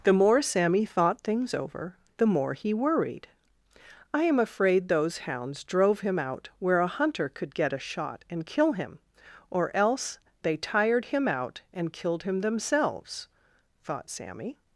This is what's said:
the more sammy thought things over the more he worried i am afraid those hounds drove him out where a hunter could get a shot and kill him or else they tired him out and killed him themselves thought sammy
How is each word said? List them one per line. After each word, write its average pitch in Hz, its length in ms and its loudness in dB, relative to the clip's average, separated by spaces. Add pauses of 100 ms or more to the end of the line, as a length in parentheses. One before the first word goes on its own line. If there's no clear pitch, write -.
the 196 100 6
more 208 280 6
sammy 185 440 2
thought 175 360 0
things 233 320 -2
over 147 420 -6 (220)
the 233 80 4
more 139 280 2
he 208 200 -2
worried 214 540 0 (840)
i 294 100 2
am 311 160 4
afraid 190 480 2
those 165 320 0
hounds 135 440 -6
drove 196 360 2
him 190 180 -2
out 131 320 -6 (100)
where 180 200 2
a 175 80 2
hunter 185 420 -2
could - 240 -8
get 147 180 0
a 139 80 -4
shot 139 500 -8
and 165 160 -6
kill 302 280 2
him 175 260 -8 (500)
or 175 260 -2
else 220 420 0 (260)
they 160 140 0
tired 220 500 0
him 277 220 -2
out 127 320 -4 (120)
and 165 200 -4
killed 170 300 -4
him 190 180 -2
themselves 220 880 -4 (540)
thought - 280 -8
sammy 113 480 -12 (200)